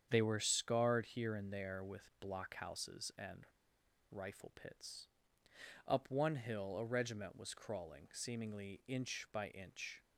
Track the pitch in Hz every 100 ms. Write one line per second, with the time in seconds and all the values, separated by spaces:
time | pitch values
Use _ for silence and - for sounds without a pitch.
0 | _ 117 110 107 - - - 117 120 120
1 | 110 123 113 107 101 101 95 95 95 92
2 | - _ 98 92 92 - 87 85 - 92
3 | - - 98 92 - _ _ _ _ _
4 | _ 104 95 - - - - - - -
5 | - _ _ _ _ - - - - 135
6 | - 131 156 147 113 107 98 95 113 123
7 | 120 107 95 - - - - 101 82 71
8 | - - - 117 110 104 98 95 - 131
9 | 127 - - 107 101 - 90 - - -
10 | _